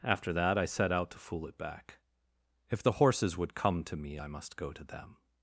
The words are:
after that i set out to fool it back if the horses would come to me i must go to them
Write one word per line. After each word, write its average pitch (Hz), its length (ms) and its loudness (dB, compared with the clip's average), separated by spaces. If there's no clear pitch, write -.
after 95 300 2
that 87 240 4
i 92 80 4
set 92 260 0
out 90 200 0
to - 60 -16
fool 80 300 -8
it - 100 -14
back - 420 -12
if 113 120 -2
the 123 120 4
horses 113 440 4
would 85 160 -2
come 90 320 2
to - 100 -8
me 73 240 -8
i 73 100 -8
must 73 300 -12
go 71 160 -6
to - 100 -14
them - 340 -14